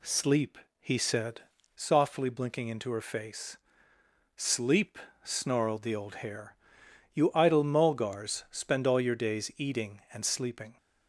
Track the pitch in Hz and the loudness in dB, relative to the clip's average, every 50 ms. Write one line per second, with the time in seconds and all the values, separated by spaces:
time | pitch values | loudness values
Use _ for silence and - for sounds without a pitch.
0 | - - - - - 139 143 151 135 - _ - - _ _ _ _ - 131 120 | -6 -2 -2 0 4 4 4 4 2 -2 _ -20 -20 _ _ _ _ -2 -2 0
1 | - - - 117 110 117 117 - - _ _ _ _ _ _ - - - 160 147 | 0 0 0 -2 -2 -4 -10 -12 -20 _ _ _ _ _ _ -12 0 4 6 6
2 | 143 - - - 135 127 120 120 127 120 - - 120 113 113 110 - 127 117 110 | 6 4 0 -4 -4 -4 -4 -4 -6 -6 -4 -6 -6 -6 -6 -6 -6 -4 -4 -4
3 | - - - 110 107 110 104 - - - - _ _ _ _ _ _ _ _ _ | -4 -6 -8 -8 -8 -8 -12 -12 -12 -12 -14 _ _ _ _ _ _ _ _ _
4 | _ _ _ _ _ _ _ - - - - - 120 123 151 208 208 - _ - | _ _ _ _ _ _ _ -6 -2 -2 -2 0 4 4 4 4 4 0 _ -20
5 | - - _ _ _ - - - - 139 127 120 113 110 110 107 104 117 110 104 | -20 -20 _ _ _ -8 -8 -4 -2 0 0 2 2 0 -2 -4 -4 -4 -4 -4
6 | 101 104 - - - 110 101 107 104 104 _ _ _ _ - - - - - - | -6 -10 -12 -10 -10 -10 -10 -10 -14 -16 _ _ _ _ -20 -20 -20 -20 -20 -20
7 | _ _ _ 156 147 180 - 165 165 170 160 151 147 147 143 151 165 160 147 120 | _ _ _ 2 2 4 6 6 6 6 6 4 2 4 4 4 4 4 4 2
8 | 117 101 98 101 107 104 - - - _ - - - - 143 131 127 131 127 127 | -2 -4 -4 -8 -8 -8 -8 -8 -10 _ -12 -12 -2 -2 -2 2 4 4 4 4
9 | 127 123 120 117 120 110 107 107 104 - - - 143 139 131 117 110 101 104 104 | 2 0 0 0 -2 -2 -2 -2 -6 -8 -8 -6 -6 -4 -2 -4 -4 -6 -10 -18
10 | _ _ - 117 110 - - - 131 123 117 - 110 110 117 _ _ _ _ _ | _ _ -12 -6 -4 -4 -4 -2 -4 -6 -6 -8 -16 -16 -18 _ _ _ _ _
11 | _ | _